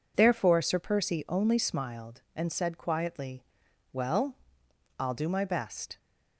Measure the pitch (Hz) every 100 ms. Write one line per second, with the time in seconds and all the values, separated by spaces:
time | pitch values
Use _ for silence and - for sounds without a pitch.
0 | _ - 226 226 185 170 - 180 - 208
1 | - 165 - 180 214 233 - 143 131 117
2 | 113 120 _ - 170 - 175 165 - 160
3 | 170 - 135 131 _ _ _ _ _ 131
4 | 127 170 277 - - _ _ _ _ -
5 | 131 120 156 190 196 170 110 - - -
6 | _ _ _